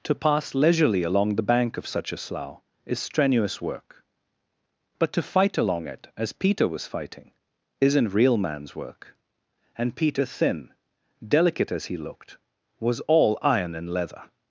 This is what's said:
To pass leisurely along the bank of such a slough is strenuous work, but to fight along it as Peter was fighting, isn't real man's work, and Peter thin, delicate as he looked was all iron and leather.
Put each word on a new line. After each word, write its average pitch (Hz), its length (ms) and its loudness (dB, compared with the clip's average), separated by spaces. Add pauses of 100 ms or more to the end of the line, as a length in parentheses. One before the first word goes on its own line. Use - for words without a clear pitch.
To 151 120 0
pass 151 400 0
leisurely 139 480 4
along 98 320 2
the 107 80 0
bank 120 340 0
of - 100 -10
such - 240 -6
a - 60 -8
slough 73 440 -10 (240)
is 120 140 -4
strenuous 123 600 0
work, - 420 -8 (920)
but 160 160 0
to 170 80 0
fight 196 380 0
along 87 280 0
it 65 200 -12 (100)
as 110 160 -4
Peter 190 340 2
was 80 200 -4
fighting, - 440 -10 (480)
isn't 135 340 2
real 117 240 4
man's 76 380 -4
work, 67 400 -12 (600)
and 120 180 -2
Peter 147 300 0
thin, 90 440 -2 (560)
delicate 147 460 2
as 85 140 -4
he 90 120 -6
looked 73 400 -12 (420)
was 117 220 0
all 135 420 4
iron 98 320 0
and 85 160 -6
leather. 87 400 -6 (180)